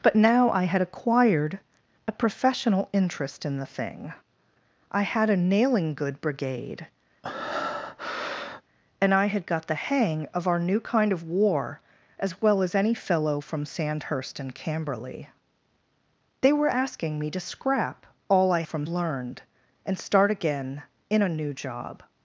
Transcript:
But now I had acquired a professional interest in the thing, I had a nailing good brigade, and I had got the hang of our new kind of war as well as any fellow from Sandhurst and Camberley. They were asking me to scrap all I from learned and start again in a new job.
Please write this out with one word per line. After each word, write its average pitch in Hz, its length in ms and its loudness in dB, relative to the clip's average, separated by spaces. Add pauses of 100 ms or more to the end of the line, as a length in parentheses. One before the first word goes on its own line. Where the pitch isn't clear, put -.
But - 140 4
now 233 340 6
I 180 140 2
had 185 180 2
acquired 196 760 2 (480)
a 214 40 -2
professional 226 800 0
interest 180 540 -2
in 139 120 -2
the 135 80 -4
thing, - 480 -8 (800)
I 202 120 0
had 214 260 2
a 202 80 4
nailing 190 560 4
good 139 260 -4
brigade, 135 680 -4 (2250)
and 196 140 4
I 196 120 4
had 196 200 -2
got 165 200 -4
the 156 80 -2
hang 160 600 0
of 175 120 -2
our 175 140 2
new 185 200 0
kind 214 320 2
of 170 120 -2
war 160 560 0 (400)
as 185 220 -4
well 208 200 4
as 180 120 0
any 202 200 2
fellow 151 460 0
from 147 260 -6
Sandhurst 151 720 -4
and 135 160 -8
Camberley. 139 760 -6 (1120)
They 277 100 8
were 294 160 2
asking 208 500 -2
me 151 120 -2
to 175 100 -4
scrap - 680 -2 (220)
all 185 240 4
I 170 100 2
from 156 260 -4
learned 151 540 -4 (440)
and 185 120 -2
start 202 320 4
again 143 540 -2 (260)
in 214 120 4
a 196 80 2
new 156 240 -2
job. 120 500 -8 (200)